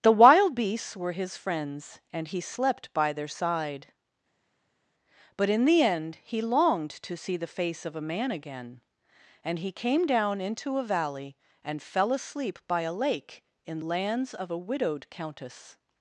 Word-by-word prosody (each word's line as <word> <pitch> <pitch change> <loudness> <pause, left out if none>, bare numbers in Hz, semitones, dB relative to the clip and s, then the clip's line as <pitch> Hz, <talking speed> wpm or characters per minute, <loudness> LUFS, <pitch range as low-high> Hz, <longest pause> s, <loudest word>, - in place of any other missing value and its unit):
The 225 - +10
wild 275 - +11
beasts 225 -2 -3
were 180 -1 -3
his 185 +1 -6
friends, 145 -5 -6
and 160 -1 -5
he 180 +3 -5
slept 255 +8 -2
by 150 -1 +2
their 150 0 -6
side, 155 -4 -3 1.5
but 200 0 +1
in 220 +4 +3
the 330 +2 +7
end 160 - +1
he 225 -1 -5
longed 235 - +3
to 175 +4 -9
see 180 +2 -4
the 170 -1 -7
face 170 -2 -4
of 160 - -8
a 155 -1 -6
man 215 +12 -2
again, 130 - -10 0.6
and 165 +2 -3
he 190 +3 -5
came 260 - +1
down 210 - +1
into 225 +8 -4
a 270 - -1
valley 140 -8 -3 0.3
and 150 0 -6
fell 195 - +1
asleep 265 -6 -5
by 175 -1 0
a 165 0 -3
lake 260 +10 -3 0.2
in 160 -1 -7
lands 200 +10 -2
of 185 -2 -8
a 170 +1 -5
widowed 185 - -3
countess. 150 -6 -12
180 Hz, 170 wpm, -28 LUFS, 160-230 Hz, 1.5 s, wild